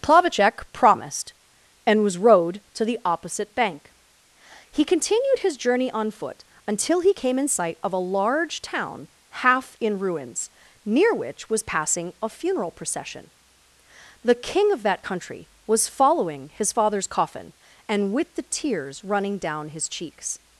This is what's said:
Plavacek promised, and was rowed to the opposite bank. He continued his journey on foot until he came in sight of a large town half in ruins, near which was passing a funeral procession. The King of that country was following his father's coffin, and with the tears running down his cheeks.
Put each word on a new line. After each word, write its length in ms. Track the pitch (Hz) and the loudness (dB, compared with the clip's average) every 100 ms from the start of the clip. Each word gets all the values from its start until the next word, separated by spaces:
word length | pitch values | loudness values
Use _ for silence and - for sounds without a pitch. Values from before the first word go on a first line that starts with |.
Plavacek 600 | - 330 359 - 202 - - | 8 6 6 2 2 2 -16
promised, 600 | - 233 - 143 - - _ _ _ _ _ | 4 6 6 0 -10 -12 _ _ _ _ _
and 180 | - 214 | 4 4
was 140 | 208 175 | 4 4
rowed 440 | 226 196 170 196 _ | 8 8 6 -6 _
to 100 | - | -6
the 140 | 220 226 | -4 -2
opposite 480 | 180 170 175 - 202 | -2 -4 -4 -8 -6
bank. 400 | - 220 151 _ _ _ _ _ _ - - _ | -2 -2 -2 _ _ _ _ _ _ -20 -20 _
He 120 | - | -2
continued 560 | 294 339 - 440 539 523 | 0 0 2 0 2 2
his 180 | 392 277 | 0 -2
journey 340 | 247 247 254 | -2 0 0
on 200 | 220 220 | -2 -4
foot 320 | - 139 - _ _ - | -6 -12 -12 _ _ -6
until 340 | 214 - 339 | -4 0 2
he 120 | 359 | 2
came 260 | 381 254 262 | 2 -2 -2
in 100 | 285 | -2
sight 300 | - 170 - | -2 -4 -4
of 80 | 196 | -4
a 160 | 185 180 | -4 -2
large 540 | 196 208 294 330 - | 0 0 0 -4 -8
town 480 | - 311 170 - 147 _ _ | -8 -6 -6 -10 -18 _ _
half 460 | - 254 254 - - | 0 2 2 -2 -6
in 180 | 220 202 | -4 -2
ruins, 520 | 190 160 123 - - _ - _ | -4 -4 -8 -12 -12 _ -20 _
near 280 | 208 233 440 | -2 2 4
which 360 | 180 123 - - | 2 -6 -10 -6
was 140 | 220 | -4
passing 500 | - 160 156 175 170 - | -2 -4 -2 -4 -6 -8
a 60 | 226 | -10
funeral 420 | - 339 370 175 | -6 -4 -2 -4
procession. 600 | - 165 - - - - _ _ _ _ _ _ - - _ | -8 -8 -8 -10 -16 -18 _ _ _ _ _ _ -20 -20 _
The 120 | 226 | 2
King 360 | 240 - 359 415 | 2 2 2 2
of 120 | 370 | 2
that 220 | 202 185 | 0 -2
country 460 | - - - 104 - _ - | -4 -8 -8 -16 -16 _ 0
was 220 | 220 - | 0 0
following 600 | - 277 330 180 143 139 | 2 4 4 0 -4 -12
his 180 | - - | -4 -2
father's 340 | - 214 202 - | 2 0 0 -4
coffin, 460 | - 165 - 170 _ _ _ - | -2 -2 -4 -16 _ _ _ -4
and 240 | 208 202 | 0 0
with 220 | 233 330 | -2 -4
the 80 | - | -8
tears 600 | - - 302 185 135 139 | -8 -6 -4 -4 -6 -12
running 360 | 190 202 202 196 | -4 -2 -2 -4
down 320 | 165 151 151 | -4 -6 -8
his 180 | 156 - | -8 -8
cheeks. 520 | - 165 - - - _ | -8 -12 -10 -10 -10 _